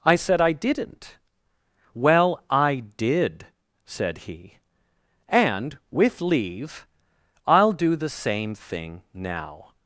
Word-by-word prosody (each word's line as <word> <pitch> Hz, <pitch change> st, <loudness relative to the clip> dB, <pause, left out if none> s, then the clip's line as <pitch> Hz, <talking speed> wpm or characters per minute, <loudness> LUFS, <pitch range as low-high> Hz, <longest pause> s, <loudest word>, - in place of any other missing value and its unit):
I 165 Hz, +1 st, +7 dB
said 175 Hz, 0 st, +1 dB
I 165 Hz, 0 st, +5 dB
didn't. 245 Hz, -, -5 dB, 0.8 s
'Well, 165 Hz, +7 st, +4 dB
I 140 Hz, -2 st, +2 dB
did,' 120 Hz, -, -1 dB, 0.4 s
said -, -, -5 dB
he. -, -, -16 dB, 0.7 s
'And, 130 Hz, +10 st, +1 dB
with 225 Hz, -5 st, +1 dB
leave, 115 Hz, -, -3 dB, 0.6 s
I'll 210 Hz, +3 st, +7 dB
do 165 Hz, -2 st, +1 dB
the 155 Hz, -1 st, -5 dB
same 110 Hz, -4 st, -4 dB
thing 85 Hz, -2 st, -11 dB
now. 90 Hz, -4 st, -10 dB
145 Hz, 110 wpm, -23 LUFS, 105-170 Hz, 0.8 s, I